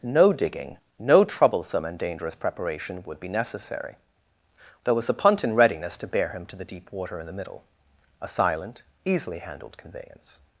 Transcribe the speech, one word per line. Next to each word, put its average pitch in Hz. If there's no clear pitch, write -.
No 156
digging, 71
no 147
troublesome 95
and 85
dangerous 82
preparation 90
would 76
be 90
necessary. -
There 120
was 117
the 127
punt 202
in 117
readiness 87
to -
bear 95
him 87
to -
the 92
deep 90
water 92
in 82
the 82
middle; -
a -
silent, 90
easily 165
handled 73
conveyance. -